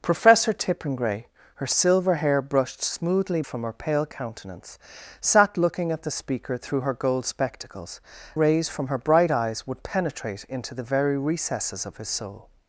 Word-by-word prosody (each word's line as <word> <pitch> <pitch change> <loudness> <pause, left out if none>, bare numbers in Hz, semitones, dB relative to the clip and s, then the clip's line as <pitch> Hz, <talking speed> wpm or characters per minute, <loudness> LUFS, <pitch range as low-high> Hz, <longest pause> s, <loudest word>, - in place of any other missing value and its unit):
Professor 225 +6 +6
Tippengray, 130 - -3 0.3
her 140 - -6
silver 185 +3 +4
hair 145 -3 +2
brushed 135 -1 -1
smoothly 180 0 0
from 125 -3 -8
her 115 -1 -5
pale 150 +5 -1
countenance, 110 - -11 0.4
sat 205 -2 +6
looking 175 -1 0
at 160 0 -6
the 155 - -4
speaker 130 -2 -4
through 135 +3 -3
her 135 0 -2
gold 130 0 -1
spectacles, - - -6 0.3
rays 155 +1 +3
from 145 -3 -5
her 135 -1 -2
bright 160 +6 +4
eyes 115 -4 -2
would 130 - -8
penetrate 135 - -4
into 130 -2 -8
the 130 - -7
very 140 +3 +1
recesses 155 +4 -2
of - - -12
his - - -10
soul. - - -6
145 Hz, 160 wpm, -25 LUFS, 130-170 Hz, 0.4 s, Professor